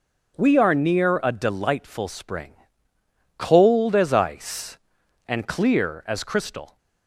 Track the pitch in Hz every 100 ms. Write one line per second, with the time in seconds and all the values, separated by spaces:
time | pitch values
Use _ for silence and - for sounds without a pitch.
0 | _ _ _ - 254 285 208 147 156 180
1 | 180 180 127 120 117 98 104 139 - -
2 | 98 - - 90 71 _ _ _ _ _
3 | _ _ _ - - 165 202 233 226 202
4 | 165 120 87 71 - - - - _ _
5 | _ _ - 117 107 - 226 196 90 78
6 | - 107 - 208 - - 73 _ _ _